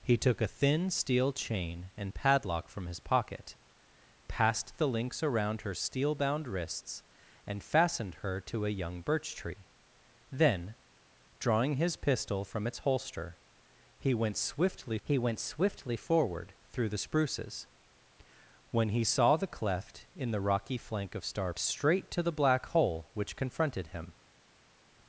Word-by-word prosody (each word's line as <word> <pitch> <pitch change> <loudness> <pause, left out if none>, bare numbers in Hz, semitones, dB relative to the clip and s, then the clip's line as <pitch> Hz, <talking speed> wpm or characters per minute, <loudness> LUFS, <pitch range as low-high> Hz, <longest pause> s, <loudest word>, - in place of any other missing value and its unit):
He 120 -2 +4
took 125 -2 +2
a 110 - +3
thin 150 - +2
steel 130 -6 +3
chain 90 -9 -4
and 100 -2 -7
padlock 120 -12 +2
from 95 -3 -8
his 90 -1 -7
pocket, - - -1 0.7
passed 110 0 +1
the 155 - +3
links 125 -1 -2
around 110 -8 +1
her 100 -4 -5
steel 145 +9 0
bound 145 +1 0
wrists, 90 -6 -5 0.4
and 100 -1 -6
fastened 150 - +3
her 95 +1 -3
to 105 +2 -4
a 105 -1 -2
young 90 0 -5
birch 155 - -1
tree. 90 +3 -9 0.7
Then, 115 - +3 0.6
drawing 120 +5 +3
his 170 +4 +1
pistol 105 -7 0
from 105 +2 -5
its 120 - -3
holster, 130 - -2 0.6
he 135 - +1
went 110 -3 0
swiftly 150 -9 0
he 145 - +2
went 120 -3 0
swiftly 130 -4 -1
forward 130 - 0 0.2
through 120 -3 0
the 105 0 -4
spruces. 155 +6 -1 1.0
When 115 -2 +2
he 115 +2 +2
saw 120 +5 +6
the 195 - -2
cleft 100 - -4
in 125 -4 -3
the 105 - 0
rocky 100 +5 0
flank 100 -5 -6
of - - -6
Star 95 -4 -2
Straight 165 +6 +2
to 175 - +1
the 170 -1 0
black 135 -4 +4
hole 80 - +2
which 105 -1 -4
confronted 130 - -1
him. - - -10
115 Hz, 150 wpm, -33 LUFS, 100-140 Hz, 1.0 s, saw